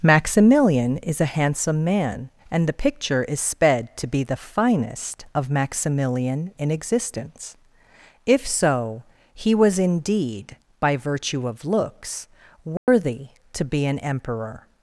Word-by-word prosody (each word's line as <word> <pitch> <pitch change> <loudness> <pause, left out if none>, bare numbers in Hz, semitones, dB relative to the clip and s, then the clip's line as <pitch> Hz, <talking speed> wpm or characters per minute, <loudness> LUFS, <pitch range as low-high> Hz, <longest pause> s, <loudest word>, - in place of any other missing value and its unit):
Maximilian 155 - +6
is 160 -1 -4
a - - +4
handsome 155 +2 0
man, 170 -8 -1 0.2
and 165 +1 +1
the 155 - -1
picture 155 - -1
is 150 -2 -4
sped 130 -8 +3
to - - -6
be 135 +2 -1
the 130 0 -4
finest 210 - -2
of 145 -2 -2
Maximilian 135 +2 -1
in 145 0 -3
existence. 230 +10 -4 0.7
If 260 +3 +4
so, 120 -5 0 0.3
he 220 0 +1
was 215 -3 +5
indeed, 175 - -1 0.2
by 145 -1 +2
virtue 140 -1 -3
of 120 +5 -11
looks, 215 +6 -3 0.4
worthy 160 - +1 0.3
to - - -3
be 145 +1 -1
an 140 0 -1
emperor. 120 -6 -7
145 Hz, 130 wpm, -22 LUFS, 130-180 Hz, 0.7 s, Maximilian